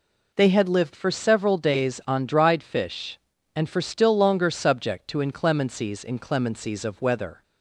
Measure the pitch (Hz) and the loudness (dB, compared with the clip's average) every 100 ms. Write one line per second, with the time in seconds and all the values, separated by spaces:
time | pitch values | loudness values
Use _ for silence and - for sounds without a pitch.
0 | _ _ _ - 202 196 185 180 160 - | _ _ _ 2 4 4 4 2 0 -2
1 | 185 - - 220 202 190 151 139 131 123 | -4 -2 2 2 2 2 2 2 0 -4
2 | - 131 127 151 160 165 - 127 90 - | -4 -2 2 4 4 2 -2 -4 -4 -8
3 | - - _ _ _ 156 160 185 - - | -14 -16 _ _ _ -6 -2 -4 -6 2
4 | 226 214 196 190 175 - 156 127 113 92 | 2 4 4 2 -2 0 0 0 -2 -8
5 | - 151 139 - 165 151 131 - 107 101 | -6 -4 -4 -2 0 0 -2 -4 -8 -6
6 | - 123 - 139 120 110 113 104 113 98 | -8 -10 -4 -2 -2 -4 -8 -6 -8 -4
7 | 127 120 92 80 _ _ | -2 -2 -6 -12 _ _